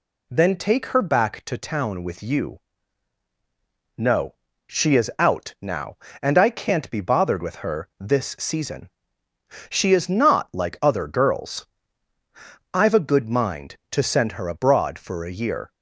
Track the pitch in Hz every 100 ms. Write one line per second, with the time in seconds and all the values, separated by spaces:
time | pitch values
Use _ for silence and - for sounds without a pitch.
0 | _ _ _ 127 175 185 - 247 - 262
1 | 185 127 107 - - 123 - 151 120 92
2 | 87 85 104 139 78 - _ _ _ _
3 | _ _ _ _ _ _ _ _ _ -
4 | 117 104 71 _ _ _ _ - 156 131
5 | 110 - 165 90 - _ 98 82 60 -
6 | - - 139 147 220 - - 175 - 107
7 | 90 135 180 95 85 - 95 76 - _
8 | 101 139 - - - 160 151 139 - _
9 | _ _ _ _ _ - - - 196 185
10 | 175 196 294 127 - 90 87 - 147 107
11 | 78 120 135 - - - - _ _ _
12 | _ _ _ - - - _ 180 214 214
13 | 143 143 110 120 107 76 71 - _ -
14 | 135 143 110 - 87 85 127 131 73 -
15 | - 87 85 92 113 67 55 _